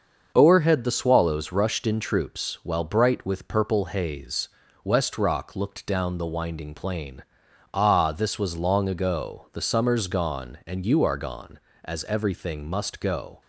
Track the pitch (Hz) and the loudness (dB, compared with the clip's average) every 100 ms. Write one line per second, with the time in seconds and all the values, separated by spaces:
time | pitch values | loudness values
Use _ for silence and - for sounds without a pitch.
0 | _ _ _ 123 151 185 156 151 120 - | _ _ _ 6 8 8 6 2 0 -2
1 | 123 127 85 76 76 90 107 - 113 110 | 4 6 4 0 -2 0 0 0 -2 -2
2 | - 101 73 - - - 87 82 80 107 | 0 0 0 -6 -10 -8 -4 -4 0 2
3 | 123 127 95 95 - 110 107 107 90 101 | 2 2 -4 -6 -2 0 2 0 0 -2
4 | 85 71 71 - - _ _ _ 95 120 | -4 -6 -8 -8 -8 _ _ _ -2 0
5 | - - 98 73 - 92 98 - - 95 | 0 0 0 0 -4 -6 -6 -6 -4 -2
6 | 90 87 85 82 85 80 76 73 95 87 | 0 -2 -4 -2 -4 -6 -10 -8 -6 -6
7 | 71 65 - _ _ _ _ 95 104 92 | -8 -14 -20 _ _ _ _ 2 4 6
8 | 82 78 107 - 98 82 87 101 98 87 | 4 0 -4 -2 -4 0 2 2 2 0
9 | 92 82 53 - - 101 - 113 123 120 | -2 -2 -6 -12 -14 -8 -2 0 2 0
10 | 92 90 82 67 64 - - 92 92 156 | 0 -2 -2 -4 -8 -14 -8 -4 0 2
11 | 95 69 69 58 - - _ _ - 82 | 2 0 -6 -10 -14 -20 _ _ -8 -8
12 | - 107 104 90 90 76 76 95 104 - | -4 -2 0 -2 -6 -6 -4 -4 -6 -4
13 | 95 80 50 - | -4 -4 -8 -18